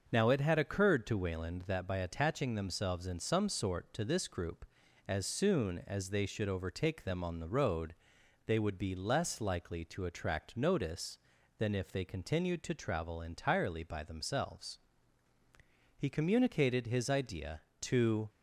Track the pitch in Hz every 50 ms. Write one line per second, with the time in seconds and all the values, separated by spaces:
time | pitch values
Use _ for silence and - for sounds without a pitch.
0 | _ - - 117 110 117 135 135 139 160 160 156 147 - - - 202 208 170 135
1 | 107 - 117 98 90 85 82 80 82 82 90 90 90 - 95 92 90 95 95 95
2 | 92 90 - - 139 156 - - 147 127 113 104 98 90 - - 107 92 90 85
3 | 87 90 90 85 - - 165 185 208 196 - - - 98 87 85 - - - -
4 | 107 107 160 185 - - - - 87 82 - _ - - _ - - - _ -
5 | _ - 95 98 92 - - - 190 208 202 151 110 95 87 - - - 95 101
6 | 92 92 101 101 101 95 - - 107 98 95 92 92 90 - - 147 160 160 -
7 | - 98 90 90 90 85 85 82 82 80 104 139 143 110 85 82 80 80 - _
8 | _ _ _ - - _ _ _ _ - 110 110 107 104 95 90 104 95 92 92
9 | 92 107 127 156 175 - - - 113 98 90 87 - - 87 85 82 _ - -
10 | 92 87 - - - 98 80 76 - - - 110 131 170 190 151 98 80 85 -
11 | - - - _ _ _ _ _ _ _ _ _ 110 107 104 98 92 - - 98
12 | 92 - - 95 90 - 147 165 180 180 175 165 - - 165 - - - 92 80
13 | 82 85 82 82 82 82 85 - - 139 165 196 165 101 82 82 82 - 85 78
14 | 76 - 80 80 78 - 143 131 92 90 - - - - - _ _ _ _ _
15 | _ _ _ _ _ _ _ _ _ _ - - - _ _ _ _ _ _ _
16 | - 143 - - 156 170 208 247 254 240 - 160 143 127 120 123 113 110 120 127
17 | 117 - 139 139 135 - 92 78 73 76 78 - - _ _ _ - - 139 123
18 | 117 113 110 107 107 107 _ _